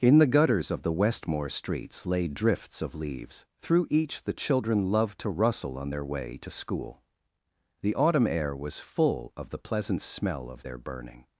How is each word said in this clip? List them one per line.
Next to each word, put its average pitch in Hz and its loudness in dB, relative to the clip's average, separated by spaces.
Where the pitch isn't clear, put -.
In 127 8
the 156 10
gutters 131 4
of 80 -2
the 85 0
Westmore 80 0
streets - -6
lay 90 0
drifts 101 0
of 73 -6
leaves 69 -8
through 170 2
each 156 0
the 101 -2
children 107 2
loved 107 0
to 110 -4
rustle 82 0
on 71 -4
their 71 -4
way 67 -6
to - -10
school. 64 -6
The 104 0
autumn 143 4
air 73 0
was 71 -8
full 80 -2
of 73 -10
the 78 -8
pleasant 104 -2
smell 69 -4
of 62 -14
their 64 -10
burning. 62 -10